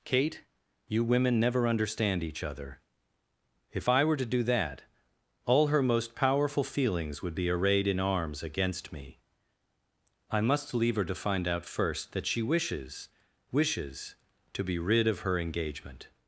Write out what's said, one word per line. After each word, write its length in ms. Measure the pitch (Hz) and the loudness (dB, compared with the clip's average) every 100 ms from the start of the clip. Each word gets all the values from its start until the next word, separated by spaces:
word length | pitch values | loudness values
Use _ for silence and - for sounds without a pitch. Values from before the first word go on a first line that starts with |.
"Kate, 400 | - 127 151 - _ _ _ _ _ | 0 0 0 -4 _ _ _ _ _
you 160 | 110 | 0
women 360 | 117 123 127 117 | 4 4 4 4
never 280 | 117 123 120 | 4 2 2
understand 560 | 113 107 - 107 92 | 2 -2 0 0 0
each 200 | 82 76 | -2 -4
other. 380 | 80 71 69 69 _ _ _ _ _ _ _ _ _ | -6 -6 -10 -12 _ _ _ _ _ _ _ _ _
If 160 | 95 123 | -2 2
I 160 | 127 | 4
were 120 | 156 147 | 2 0
to 100 | 120 | 0
do 160 | 123 | 0
that, 400 | 113 120 78 - - _ _ _ _ _ - | 2 0 0 -6 -18 _ _ _ _ _ 2
all 220 | 131 151 | 4 4
her 140 | 147 | 2
most 320 | 127 117 - | 4 2 0
powerful 500 | - 131 139 143 143 | 0 2 2 0 0
feelings 580 | 127 - 127 87 78 73 | -2 0 2 2 -2 -4
would 120 | 87 | -4
be 160 | 82 87 | -2 0
arrayed 380 | 87 98 101 98 | 2 4 4 2
in 120 | 92 | 0
arms 420 | 95 92 80 76 | 0 0 -2 -6
against 500 | 82 85 95 90 - | -6 -2 -2 -2 -10
me. 260 | 76 67 - _ _ _ _ _ _ _ _ _ _ _ | -12 -12 -16 _ _ _ _ _ _ _ _ _ _ _
I 100 | 107 | 0
must 340 | 113 143 - | 2 0 -2
leave 220 | 120 117 107 | 0 0 0
her 80 | |
to 100 | 90 | -2
find 340 | 92 104 95 90 | -2 -2 0 0
out 160 | 87 | -2
first 480 | - - 90 78 - | -4 -2 -2 -2 -6
that 140 | 95 - | -6 -4
she 160 | 120 | -4
wishes 680 | 113 165 - 80 67 - - _ _ _ _ | 0 -2 -2 -6 -8 -14 -18 _ _ _ _
wishes 640 | 131 156 - 71 67 - - _ _ _ | 0 0 -2 -6 -10 -14 -18 _ _ _
to 100 | - | -4
be 140 | 92 87 | -2 -2
rid 300 | 87 113 113 | 2 4 2
of 140 | 95 | 0
her 180 | 98 90 | -2 0
engagement." 720 | 85 82 78 73 73 67 - _ | -2 -4 -4 -8 -14 -16 -20 _